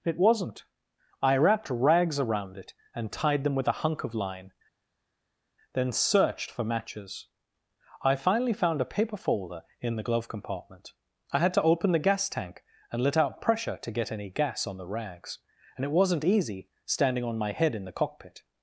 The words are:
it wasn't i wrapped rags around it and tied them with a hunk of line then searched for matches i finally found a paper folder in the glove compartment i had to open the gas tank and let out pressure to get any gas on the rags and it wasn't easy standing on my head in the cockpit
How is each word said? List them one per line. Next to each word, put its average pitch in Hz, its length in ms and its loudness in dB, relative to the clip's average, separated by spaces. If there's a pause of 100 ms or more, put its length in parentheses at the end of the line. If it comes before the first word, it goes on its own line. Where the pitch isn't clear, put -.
it 160 140 -2
wasn't 202 480 2 (560)
i 135 160 4
wrapped 202 320 4
rags 147 500 4
around 104 380 -2
it - 160 -14 (220)
and 113 160 -4
tied 147 320 0
them 143 100 2
with 135 140 0
a - 160 -2
hunk 160 220 -2
of 113 100 -6
line 92 380 -6 (1200)
then 127 180 0
searched - 580 2
for - 160 -6
matches 110 600 -6 (800)
i 135 100 4
finally 220 400 2
found 165 260 0
a 131 60 2
paper 214 300 -2
folder 92 480 -4 (160)
in 117 160 -2
the 107 80 -4
glove 117 240 0
compartment 95 640 -10 (400)
i 139 80 0
had 180 140 2
to 185 100 2
open 165 260 4
the 170 80 4
gas 147 320 0
tank 90 340 -8 (280)
and 120 100 -2
let 135 160 2
out 139 240 0
pressure 214 360 0
to - 140 -8
get 113 200 -2
any 104 180 -6
gas 131 380 -2
on 95 100 -8
the 90 80 -10
rags 98 540 -8 (360)
and 131 80 -4
it 143 80 -2
wasn't 175 320 2
easy 147 460 0 (160)
standing 127 380 0
on 117 120 -2
my 107 160 -2
head 143 240 0
in 98 120 -6
the 92 60 -10
cockpit - 500 -4 (200)